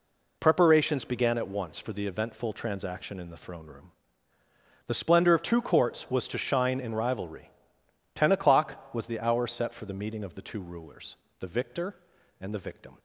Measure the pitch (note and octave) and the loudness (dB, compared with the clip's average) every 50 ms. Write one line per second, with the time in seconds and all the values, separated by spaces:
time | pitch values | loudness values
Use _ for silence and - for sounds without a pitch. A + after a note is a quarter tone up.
0 | _ _ _ _ _ _ _ _ - D#3 D#3 - F3+ D#3+ D#3+ D#3 D3 - D3+ C3 | _ _ _ _ _ _ _ _ 4 4 6 6 8 8 8 6 6 2 -2 -4
1 | - - B2+ G#2+ B2 A#2 A#2 A#2+ A2 F#2 G2 G2+ F#2 D#2+ - - - - G2 G2+ | -2 -4 -2 0 2 0 2 0 -4 -4 -4 -4 -4 -6 -8 -10 -10 -8 -6 -4
2 | G2+ G2+ F2+ G#2 G#2+ A#2 - - - A2 G#2 - - A2+ G2+ F#2+ F#2+ F2+ F2+ F2+ | -4 -4 -2 -2 -4 -4 -4 -6 -6 -4 -4 -4 -4 -4 -4 -4 -4 -6 -6 -8
3 | - - G2 F#2 F2 E2+ E2+ D#2+ - - F2+ E2 D#2+ D#2 C#2+ C#2+ - F2 _ _ | -10 -10 -10 -10 -10 -10 -12 -14 -12 -12 -12 -12 -12 -14 -16 -18 -20 -20 _ _
4 | _ _ _ _ _ _ _ _ _ _ _ _ _ _ _ _ _ - A#2+ - | _ _ _ _ _ _ _ _ _ _ _ _ _ _ _ _ _ -6 -6 -4
5 | - - E3+ E3+ F3+ F3 E3+ D#3+ - - A#3 A#3+ A#3 - - D3+ B2 A#2+ - - | 4 4 6 6 8 6 4 4 4 0 0 0 2 2 4 4 4 2 -2 -8
6 | - - B2+ B2+ - - - A2+ - - C#3+ C3 B2+ B2+ C3 C3 B2 A2+ A2+ A2 | -6 -2 -2 -2 -2 -2 -6 -6 -2 0 2 2 2 2 0 -2 -4 -4 -4 -2
7 | A2+ B2 C3 A2 F2+ D#2+ D#2+ D2+ - - _ _ _ _ _ _ _ _ _ _ | -2 -2 -2 -4 -6 -10 -10 -14 -16 -20 _ _ _ _ _ _ _ _ _ _
8 | _ _ _ - D3+ D#3+ G3 - - D3 C3+ C#3 D#3 - - - - - - A#2 | _ _ _ 2 4 4 4 4 6 6 6 6 4 0 -12 -16 -16 -6 -6 -6
9 | - - A#2 G#2+ A2+ A#2 A#2 B2 A#2+ A2+ - - A#2+ A#2 - - A2+ F#2+ F#2+ G2 | -4 -4 -6 -2 2 2 2 2 0 -2 -2 -4 -4 -4 -4 -8 -8 -8 -6 -4
10 | G#2 G#2+ G#2+ G#2+ G#2 F#2 F2 G2 - - - G#2 F#2 F2 F2 E2+ E2 D2+ B1 - | -4 -6 -6 -6 -8 -8 -10 -10 -12 -8 -8 -8 -8 -8 -10 -12 -12 -14 -16 -16
11 | - - - _ _ _ _ _ - F2+ E2 A#2 B2+ - - - F3 G3 - _ | -16 -16 -16 _ _ _ _ _ -10 -2 -2 -2 -4 -2 -6 -6 -6 -6 -8 _
12 | _ _ _ _ _ _ _ _ F#2 G2 G#2+ G2+ F2+ F#2+ E2+ _ - - - - | _ _ _ _ _ _ _ _ -8 -6 -6 -6 -6 -8 -12 _ -20 -20 -20 -20